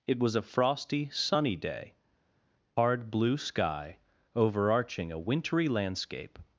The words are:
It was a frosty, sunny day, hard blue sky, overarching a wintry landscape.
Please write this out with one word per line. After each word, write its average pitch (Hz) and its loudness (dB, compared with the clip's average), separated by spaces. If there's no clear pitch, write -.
It 127 0
was 117 2
a 110 4
frosty, 143 0
sunny 147 0
day, 76 -8
hard 120 0
blue 113 2
sky, 78 -4
overarching 104 2
a 80 -6
wintry 160 0
landscape. 95 -4